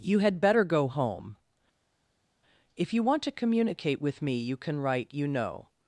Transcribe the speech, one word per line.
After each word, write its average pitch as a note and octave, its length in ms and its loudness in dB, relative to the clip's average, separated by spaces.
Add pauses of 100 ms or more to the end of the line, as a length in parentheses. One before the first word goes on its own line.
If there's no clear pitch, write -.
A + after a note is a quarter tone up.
You G3 140 2
had G3 240 2
better G#3+ 220 4
go D#3 240 2
home. A2+ 500 -4 (1400)
If - 160 -2
you A3+ 120 0
want C#4+ 180 2
to - 100 -4
communicate A3+ 680 0
with C#3+ 180 -2
me, C3+ 180 -2
you B2 180 -4
can D3 240 -6
write, C3 340 -2
you C#3+ 140 -2
know. A#2+ 400 -4 (200)